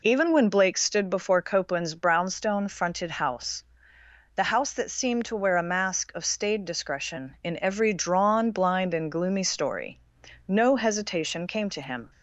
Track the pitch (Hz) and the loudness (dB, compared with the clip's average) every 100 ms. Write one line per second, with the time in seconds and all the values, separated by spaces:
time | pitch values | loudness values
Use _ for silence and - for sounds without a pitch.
0 | 214 262 339 320 214 196 190 - - 208 | 4 4 4 4 6 6 4 4 0 0
1 | 190 185 - 185 - 196 185 175 170 160 | 0 -2 2 2 4 0 2 -2 -2 0
2 | 175 165 185 - 220 202 202 - 175 175 | 2 2 2 -2 -2 0 -2 -2 -4 -4
3 | 175 151 147 123 - - _ _ _ - | -8 -2 -2 -2 -8 -10 _ _ _ -20
4 | - - _ - 190 226 277 - - - | -20 -20 _ -4 0 0 0 -4 -6 -2
5 | 254 240 226 220 196 175 170 185 190 185 | -2 -2 -2 -2 2 2 2 0 0 -4
6 | - 175 - - 208 214 175 165 - 143 | -6 -6 -6 -2 -2 -2 -4 -6 -6 -6
7 | - 131 135 - 170 165 190 196 220 196 | -6 -8 -12 -10 -8 -2 -2 0 0 0
8 | 175 180 208 220 226 208 185 185 185 165 | 0 4 4 4 0 2 0 2 0 -2
9 | 160 160 185 196 - - 139 95 50 - | -2 -2 0 0 -2 -2 -2 -4 -8 -14
10 | _ _ - - - 196 247 269 220 208 | _ _ -20 -18 0 4 4 4 2 0
11 | 202 175 156 170 175 220 202 151 143 127 | -2 -4 -2 -6 -4 -4 -4 -6 -8 -10
12 | 117 _ | -10 _